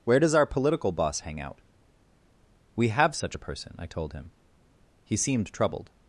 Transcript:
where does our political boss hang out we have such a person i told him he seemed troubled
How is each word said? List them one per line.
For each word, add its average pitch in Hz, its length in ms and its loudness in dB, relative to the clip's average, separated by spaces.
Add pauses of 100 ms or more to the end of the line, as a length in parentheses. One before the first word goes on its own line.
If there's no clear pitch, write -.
where 120 160 4
does 156 140 4
our 151 120 6
political 135 460 0
boss 80 300 -2
hang 78 180 -10
out 71 220 -10 (1120)
we 113 140 2
have 147 260 2
such - 200 -6
a 80 40 -10
person - 400 -12
i 85 80 -10
told 80 280 -8
him 80 180 -12 (720)
he - 120 -2
seemed 120 360 -2
troubled - 380 -2 (200)